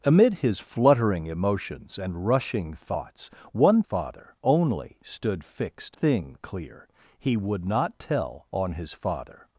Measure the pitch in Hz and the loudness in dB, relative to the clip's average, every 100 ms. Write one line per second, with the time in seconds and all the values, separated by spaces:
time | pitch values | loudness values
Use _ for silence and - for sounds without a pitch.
0 | 143 170 240 196 127 101 - - 127 131 | 6 6 6 4 -2 -2 -6 4 4 6
1 | 110 90 80 82 101 98 - 71 - - | 4 0 -4 -2 0 0 -4 -12 -12 -8
2 | 92 85 95 131 - 110 80 78 - 76 | -6 -4 0 0 0 -6 -6 -10 -6 -6
3 | 65 - - - - 104 165 226 - 95 | -6 -18 -20 -20 -12 2 4 4 0 -4
4 | 69 - - _ - 160 165 87 - - | -6 -12 -20 _ 2 2 2 -2 -6 -18
5 | - - 113 95 - - 104 - - _ | -20 -6 -4 -4 -8 -8 -8 -8 -20 _
6 | 156 120 67 65 - 95 69 - - _ | 0 0 -4 -16 -12 -10 -10 -16 -20 _
7 | _ _ 139 113 98 101 90 110 160 - | _ _ -2 -2 -2 -4 -2 -2 -2 -8
8 | - 143 67 64 _ - 92 82 80 - | -4 -4 -4 -10 _ -4 -4 -4 -10 -6
9 | 95 76 - - - | -6 -6 -10 -20 -20